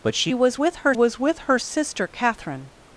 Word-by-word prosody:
But - - -2
she - - +1
was 250 +1 +1
with 330 +5 0
her 280 -3 +2
was 235 -2 +2
with 305 +5 0
her 265 -2 +2
sister 285 -8 -3
Catherine. 155 - -4
250 Hz, 200 wpm, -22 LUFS, 225-285 Hz, -, her